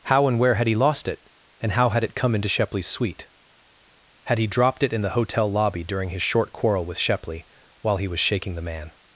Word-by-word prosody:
How 135 +1 +4
and 120 -3 +1
where 125 -1 +4
had 120 +2 0
he 110 - +3
lost 140 +5 +2
it, - - -5 0.4
and 110 -3 -2
how 125 +1 +4
had 115 0 0
it 115 - -4
come 125 -3 +1
into 105 0 -1
Shepley's - - +1
suite? - - -1 1.0
Had 120 - +1
he 110 0 +1
dropped 125 +4 +2
it 135 - +1
in 115 - -1
the 100 - -2
hotel 115 -2 +1
lobby 105 -4 0
during 95 +1 -4
his 95 0 -6
short 115 +5 +2
quarrel 100 -6 0
with 90 0 -8
Shepley, 80 +1 -1 0.4
while 105 -2 0
he 100 +1 -3
was 85 -2 -4
shaking 95 -1 +1
the 85 - -8
man? 80 -2 -9
105 Hz, 230 wpm, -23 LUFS, 95-120 Hz, 1.0 s, How